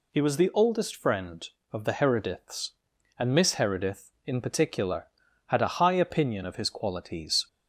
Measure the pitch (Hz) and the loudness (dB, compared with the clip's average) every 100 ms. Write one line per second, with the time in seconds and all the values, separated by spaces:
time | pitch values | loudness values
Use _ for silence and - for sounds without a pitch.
0 | _ 151 147 143 180 - 233 226 - - | _ 0 2 4 4 6 4 2 -4 -2
1 | 143 104 90 85 - _ _ 110 107 107 | 0 0 -4 -12 -16 _ _ -4 -4 2
2 | 143 120 95 90 _ - - _ _ _ | 2 2 -2 -8 _ -10 -10 _ _ _
3 | _ - 123 139 185 - 110 95 95 104 | _ -4 2 2 2 2 0 0 -2 -6
4 | - _ - 127 117 - 156 - 95 85 | -16 _ -6 -4 -4 0 0 0 -2 -4
5 | - _ _ _ _ 120 107 - 180 185 | -8 _ _ _ _ 0 0 2 2 2
6 | 175 - 139 101 92 - 101 - 107 90 | 0 0 0 -2 -8 -6 -8 -4 -4 -4
7 | - 85 78 - - _ | -8 -10 -2 -2 -2 _